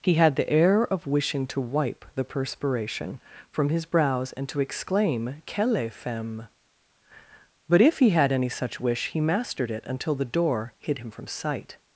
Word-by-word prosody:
He 180 -3 +3
had 160 -3 +6
the - - 0
air 180 +8 +6
of 190 -6 -2
wishing 140 -1 0
to 135 - -3
wipe 130 +1 -2
the 130 - -1
perspiration 135 -4 -4 0.3
from 145 -2 +1
his 165 +1 -1
brows 135 -6 +1
and 135 +1 -7
to 145 - -4
exclaim, 140 - -1
"Quelle 210 - 0
femme!" 115 0 -7 1.2
But 175 +3 +8
if 305 +9 +6
he 255 -4 +8
had 155 -7 +4
any 130 -1 +1
such 125 +1 -5
wish 120 -1 -1
he 160 - -2
mastered 160 - 0
it 110 -1 -6
until 140 +4 -2
the 140 0 -2
door 125 -5 -1
hid 145 -2 -3
him 115 -2 -11
from - - -14
sight. - - -5
140 Hz, 175 wpm, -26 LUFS, 125-165 Hz, 1.2 s, But